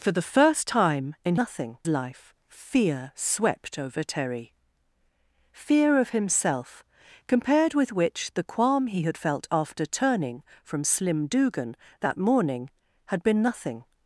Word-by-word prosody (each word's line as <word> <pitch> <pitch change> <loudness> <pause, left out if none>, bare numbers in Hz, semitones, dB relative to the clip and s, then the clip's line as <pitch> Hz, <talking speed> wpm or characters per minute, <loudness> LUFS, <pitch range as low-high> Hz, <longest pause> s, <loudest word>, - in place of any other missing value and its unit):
For 200 - +1
the 180 -3 -2
first 300 +3 +5
time 150 - +1
in 175 0 +1
nothing 130 - -3
life 130 -5 -4
fear 150 - -1
swept 215 -7 -1
over 140 +3 -5
Terry 125 -7 -6 1.0
fear 295 -1 +3
of 255 -3 +2
himself 180 - 0 0.4
compared 290 +5 +3
with 270 -5 +2
which 170 -3 -1
the 180 - -1
qualm 260 +7 +1
he 185 -5 -3
had 160 0 -2
felt 145 -4 -3
after 155 -1 -1
turning 155 - -1 0.2
from 150 -2 -5
Slim 155 -2 +1
Dugan 160 - 0 0.2
that - - -1
morning 160 - +1 0.4
had 195 -4 -3
been 215 +1 +3
nothing. 140 - -3
175 Hz, 135 wpm, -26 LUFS, -, 1.0 s, first